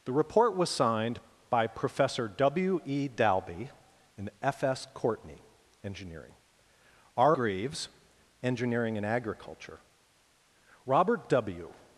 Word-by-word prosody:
The 130 - -6
report 190 - +4
was 175 -2 +1
signed 115 +1 +1 0.3
by - - +3
Professor 120 - -1
W 175 - +1
E 140 0 -2
Dalby 95 -8 0 0.5
and 100 +1 -10
F 140 +1 -2
S 135 -1 -1
Courtney, - - -4 0.5
engineering; 95 -7 -13 0.8
R - - +6
Greaves, 105 -6 -1 0.5
engineering 120 -2 -1
and 105 0 -4
agriculture; 110 -2 -6 1.1
Robert 180 - +3
W. 95 -8 -1
120 Hz, 105 wpm, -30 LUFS, 105-140 Hz, 1.1 s, R